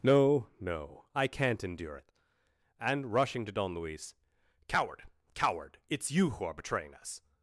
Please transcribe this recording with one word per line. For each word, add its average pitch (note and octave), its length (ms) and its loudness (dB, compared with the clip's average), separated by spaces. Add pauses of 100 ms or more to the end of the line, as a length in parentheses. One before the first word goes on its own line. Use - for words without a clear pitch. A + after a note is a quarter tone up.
No, C#3 440 6 (120)
no, E2+ 540 -6
I C3+ 140 0
can't B2+ 360 0
endure E2 340 -8
it!" - 160 -18 (680)
And, B2+ 340 -2
rushing B2 320 2
to G2+ 80 -6
Don G2 220 0
Luis: E2 400 -8 (520)
"Coward! - 380 -2 (300)
Coward! F2+ 440 -2 (100)
It's D3 220 -4
you E3 200 4
who G2 140 -6
are D#2+ 100 -4
betraying D2+ 400 -6
us! - 260 -14 (220)